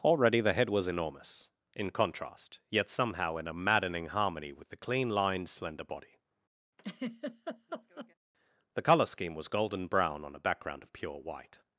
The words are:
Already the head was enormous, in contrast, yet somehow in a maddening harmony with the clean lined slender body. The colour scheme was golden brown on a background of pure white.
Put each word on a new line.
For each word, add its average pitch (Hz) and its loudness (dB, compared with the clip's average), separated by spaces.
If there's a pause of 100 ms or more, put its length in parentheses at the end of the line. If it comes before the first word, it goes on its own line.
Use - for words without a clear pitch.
Already 123 6
the 104 4
head 113 4
was 101 2
enormous, 82 -6 (260)
in 98 -4
contrast, - -4 (120)
yet 104 2
somehow 90 -2
in 80 -6
a 82 -6
maddening 90 0
harmony 82 -2
with 69 -20
the 104 -14
clean 127 -2
lined 95 0
slender 78 -8
body. 71 -12 (2500)
The 117 -2
colour 151 6
scheme 85 -4
was 78 -8
golden 101 0
brown 80 2
on 71 -14
a 71 -16
background 76 -4
of - -20
pure 71 -10
white. 67 -12 (200)